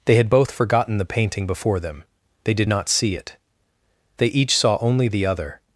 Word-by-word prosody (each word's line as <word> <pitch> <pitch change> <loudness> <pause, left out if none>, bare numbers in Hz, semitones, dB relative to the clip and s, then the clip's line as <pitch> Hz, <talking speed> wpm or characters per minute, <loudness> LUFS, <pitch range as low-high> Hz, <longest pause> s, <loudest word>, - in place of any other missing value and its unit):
They 115 - +6
had 115 -1 +3
both 130 +2 +4
forgotten 115 -2 0
the 95 - -2
painting 100 -2 -3
before 95 +2 -2
them. 80 -5 -11 0.4
They 110 - 0
did 110 0 0
not 105 -2 -1
see 110 -6 +2
it. 90 - -11 0.8
They 120 - +3
each 135 +1 +2
saw 105 - +3
only 120 +1 +1
the 100 -2 -2
other. 95 -1 -5
110 Hz, 200 wpm, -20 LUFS, 95-120 Hz, 0.8 s, They